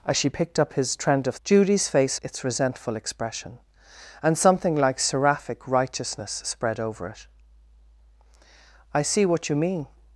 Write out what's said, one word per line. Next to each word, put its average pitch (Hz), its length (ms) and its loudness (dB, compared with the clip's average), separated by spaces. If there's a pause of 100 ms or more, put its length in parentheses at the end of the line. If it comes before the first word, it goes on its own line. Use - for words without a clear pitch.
As 101 120 0
she 143 120 0
picked - 300 -2
up 151 160 0
his 131 220 -2
trend 139 320 0
of 123 160 -4
Judy's 202 440 4
face 135 340 2
its - 220 -12
resentful 123 520 -2
expression, - 600 -10 (640)
and 156 140 2
something 185 400 4
like 135 220 2
seraphic 139 680 0
righteousness 127 800 -2
spread 113 340 -4
over 110 280 -6
it. - 200 -14 (1700)
"I 147 100 2
see 202 220 2
what 170 240 2
you 151 80 0
mean. 165 300 -2 (280)